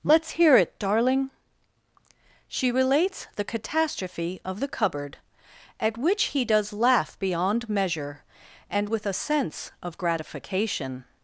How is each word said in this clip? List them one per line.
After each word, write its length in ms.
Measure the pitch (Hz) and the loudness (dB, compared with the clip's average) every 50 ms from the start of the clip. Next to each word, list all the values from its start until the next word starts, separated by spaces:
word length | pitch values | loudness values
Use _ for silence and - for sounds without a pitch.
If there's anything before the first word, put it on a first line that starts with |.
| - | 4
"Let's 280 | 262 302 320 - - | 4 4 4 4 -2
hear 260 | - - 339 320 277 | 0 4 6 8 8
it, 220 | 214 175 - _ _ | 6 6 2 _ _
darling!" 500 | 214 196 208 226 240 254 262 269 269 269 _ _ _ _ _ _ _ _ _ _ _ _ _ _ _ _ _ _ _ _ _ _ _ | -2 0 2 2 4 2 2 2 0 -4 _ _ _ _ _ _ _ _ _ _ _ _ _ _ _ _ _ _ _ _ _ _ _
She 240 | _ - - 262 247 | _ -6 -2 -2 0
relates 560 | 240 262 262 262 269 302 349 381 - - - - _ | 2 2 2 4 4 4 2 2 -2 -8 -16 -10 _
the 80 | - 202 | -6 -4
catastrophe 960 | - - 220 - - - 320 320 311 - - 190 180 - - 170 170 185 - _ | -4 -4 -6 -6 -2 0 0 0 0 -2 -6 -8 -6 -4 -4 -4 -4 -4 -6 _
of 160 | 190 185 202 | -8 -4 -4
the 80 | 254 | -4
cupboard, 520 | 277 - - 226 - - 143 143 143 - - _ _ _ _ _ - - - - - _ _ | -6 -2 0 0 0 0 -4 -8 -8 -12 -16 _ _ _ _ _ -20 -20 -20 -20 -20 _ _
at 180 | 214 220 220 | -2 -2 -2
which 380 | 233 247 339 415 - - - - | 0 0 0 2 0 -2 -2 -2
he 80 | 277 240 | -2 0
does 300 | 208 214 214 208 - 208 | 2 2 2 2 -2 -2
laugh 460 | 208 226 254 254 196 151 - - _ | 0 2 4 4 2 0 -2 -6 _
beyond 500 | 196 190 180 165 180 190 214 233 226 208 | -2 -2 0 0 0 0 0 -2 -2 -2
measure, 540 | 208 202 196 180 160 160 143 143 143 - _ _ _ - - - - - - | 0 0 0 0 -2 -4 -6 -8 -8 -12 _ _ _ -20 -20 -20 -20 -20 -14
and 220 | _ 180 202 208 202 | _ -2 -2 0 0
with 160 | 220 214 - | -2 -2 -2
a 80 | 208 | -4
sense 600 | 185 - - - 294 302 240 156 - - - - - _ | -4 -4 -2 0 0 2 2 0 -4 -8 -14 -14 -14 _
of 160 | - 175 160 - | -10 -10 -6 -2
gratification. 1040 | 180 170 165 156 156 - - 143 - - 190 185 220 214 - - 139 131 127 127 123 _ _ _ | 0 0 0 0 -4 -8 -10 -10 -8 -4 -2 -2 0 -2 -2 -4 -4 -6 -6 -8 -12 _ _ _